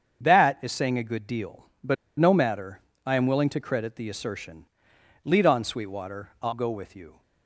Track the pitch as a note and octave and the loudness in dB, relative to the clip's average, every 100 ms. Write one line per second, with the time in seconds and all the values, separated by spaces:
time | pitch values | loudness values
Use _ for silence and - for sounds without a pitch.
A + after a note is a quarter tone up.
0 | _ _ C3+ F#3 D3 C#3 B2 - C3+ B2 | _ _ 6 8 6 2 -8 -4 -2 -2
1 | A2+ A2+ G#2 A#2+ F#2 - _ _ B2+ C#3 | -4 -8 -6 -6 -6 -12 _ _ -4 -4
2 | _ - E3+ F#3+ A#2+ G2+ F#2+ G2 _ _ | _ 4 6 6 2 -2 -10 -16 _ _
3 | - C3 B2+ C#3 D3 C#3+ - A#2+ A2+ - | -2 0 2 2 0 -2 -4 -4 -4 -8
4 | A2 G2 A#2 G2 - D#2+ D#2 _ _ _ | -10 -8 -8 -8 -12 -18 -20 _ _ _
5 | _ _ C#3+ F#3+ F3 B2 G#2+ A#2+ G#2 G2+ | _ _ 0 4 4 2 -2 -8 -8 -10
6 | F#2 G2+ G2+ _ A#2 A#2 A#2 G#2+ F2 G2 | -10 -12 -16 _ -8 -4 -6 -6 -12 -18
7 | D#2+ _ _ _ | -20 _ _ _